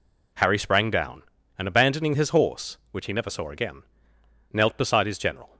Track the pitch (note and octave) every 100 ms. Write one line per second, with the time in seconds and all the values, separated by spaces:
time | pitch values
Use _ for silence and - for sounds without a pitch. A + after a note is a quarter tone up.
0 | _ _ _ - F#2 G#2 - G2 A2 G2
1 | C#2 D2+ _ _ _ - G2 G2+ C3+ D3
2 | D#3 C#3+ D3+ E3 F#2+ B1+ - - _ G2
3 | - G2+ G2+ - D#2 D2+ A#2 C#2 _ _
4 | _ _ _ _ _ G#2+ G#2+ - C3 A2+
5 | G2+ G2+ F#2 - -